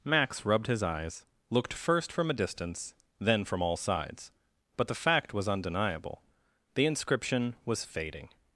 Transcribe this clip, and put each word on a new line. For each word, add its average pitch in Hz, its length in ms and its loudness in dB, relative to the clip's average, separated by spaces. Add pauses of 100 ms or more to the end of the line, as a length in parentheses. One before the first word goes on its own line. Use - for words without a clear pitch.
Max 143 420 2
rubbed 110 220 4
his 117 140 2
eyes, 80 440 -2 (240)
looked 120 240 2
first - 380 0
from 165 180 0
a 151 40 0
distance, 87 600 -4 (260)
then 104 260 4
from 92 160 -2
all 85 160 2
sides; 78 540 -4 (460)
but 123 100 0
the - 80 -4
fact - 380 2
was 101 140 0
undeniable 92 760 -2 (540)
the 135 100 4
inscription 123 720 0 (100)
was 113 180 -2
fading. 78 460 -8 (260)